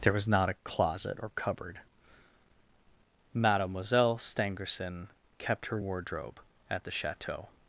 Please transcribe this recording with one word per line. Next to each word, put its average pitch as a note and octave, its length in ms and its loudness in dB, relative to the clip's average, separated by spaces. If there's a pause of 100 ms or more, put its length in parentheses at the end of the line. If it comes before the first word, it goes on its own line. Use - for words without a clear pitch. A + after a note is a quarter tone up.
There G2+ 120 6
was G2+ 140 0
not F#2+ 220 4
a F#2 140 -2
closet F2 580 0
or A2 140 -8
cupboard. F#2 420 -4 (1600)
Mademoiselle G#2+ 840 4
Stangerson F#2+ 920 -4 (300)
kept - 300 -4
her A2 120 -4
wardrobe F#2 640 -6 (300)
at F#2+ 140 -4
the F#2 80 -10
chateau. E2 580 -6 (180)